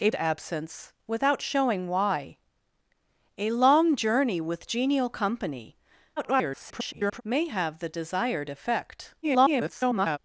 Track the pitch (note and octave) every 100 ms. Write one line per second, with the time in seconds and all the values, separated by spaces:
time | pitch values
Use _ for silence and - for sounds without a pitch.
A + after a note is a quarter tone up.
0 | G#3 - D#3+ D#3 - D#3+ D#3+ - - _
1 | - A3+ C#4 C#4 - C#4 C4+ F#3+ F3+ F3+
2 | G#3 D#3 C#3+ - _ _ _ _ _ _
3 | _ _ _ - G#3 A#3 C4 D4+ E4 C#4+
4 | A3 A#3+ C4+ F3 D#3+ E3+ - A#3 C4+ C#4
5 | B3 - G3+ A#3 F3+ C3 A2 _ _ _
6 | _ - - C4 D3+ C3+ - - - -
7 | G3+ - G#3 C4 E4 G#3+ D#3+ D#3+ E3 E3+
8 | D#3+ F#3 A#3 D#3+ C#3+ C#3+ - A3 - -
9 | - _ D#4 B3+ C4+ C#4 G3 - B3+ A3
10 | F3+ D3